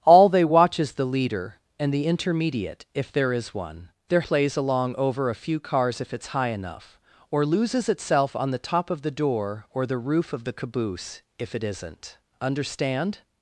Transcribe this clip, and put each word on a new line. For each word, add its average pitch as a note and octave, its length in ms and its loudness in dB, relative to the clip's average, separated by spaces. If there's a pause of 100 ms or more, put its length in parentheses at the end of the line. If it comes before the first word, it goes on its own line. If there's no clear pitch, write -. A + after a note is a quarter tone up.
All F#3 260 10
they F3+ 140 4
watch E3 360 4
is D3+ 140 -2
the C#3 120 -2
leader A#2+ 540 -2 (180)
and C#3+ 160 0
the C#3+ 140 0
intermediate, D#3+ 880 -2
if C#3 180 -6
there C3 220 0
is A#2+ 200 -4
one. E2+ 360 -10 (200)
Their F3 120 4
plays C#3+ 340 0
along C3 400 0
over C3+ 340 -2
a A2 40 -4
few D#3 240 -4
cars B2+ 420 -2
if - 120 -8
it's - 160 -10
high C3 200 -2
enough, F#2+ 520 -10 (300)
or D3 160 0
loses G#3+ 420 0
itself D3 480 0
on C3 140 -2
the B2+ 80 -2
top - 320 -2
of D#3 120 -4
the D3+ 80 -4
door A2 600 -4
or C3 140 -2
the B2 120 -4
roof D3 340 -2
of B2 120 -8
the A#2+ 80 -6
caboose A2+ 680 -6 (160)
if - 160 -10
it A2+ 100 -4
isn't, F2+ 540 -10 (240)
understand? C#3 800 -4 (220)